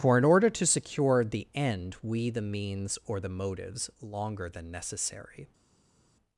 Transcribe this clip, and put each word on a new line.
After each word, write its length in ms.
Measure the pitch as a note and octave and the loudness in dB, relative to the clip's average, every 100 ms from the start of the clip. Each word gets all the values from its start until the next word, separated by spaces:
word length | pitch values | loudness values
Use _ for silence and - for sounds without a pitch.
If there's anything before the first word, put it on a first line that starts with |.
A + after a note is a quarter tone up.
For 160 | C3 B2 | 6 6
in 80 | |
order 240 | C#3+ F#3 A3+ | 8 8 6
to 160 | - | 2
secure 580 | E3+ D3+ - - C3+ B2+ | 2 2 0 0 2 4
the 240 | A2 A2 - | 2 -2 -4
end 420 | C#3+ C#3+ G2 F2+ - | -2 0 -2 -6 -8
we 300 | A2+ A2+ A#2+ | -4 -2 -2
the 100 | A2+ | -2
means 560 | G#2 G#2 G2+ G2 G2 - | -4 -4 -4 -4 -4 -6
or 140 | - G2+ | -4 -4
the 100 | F#2 | -4
motives 640 | F#2 G2 F#2 F#2 B2 - _ | -4 -4 -4 -8 -8 -10 _
longer 480 | A2 G2+ G#2+ G2+ F2 | -10 -6 -4 -4 -8
than 220 | E2+ E2 | -8 -10
necessary. 760 | E2+ - G#2 - G2+ - - C#3 _ _ _ _ _ _ _ _ | -10 -8 -6 -6 -6 -16 -18 -20 _ _ _ _ _ _ _ _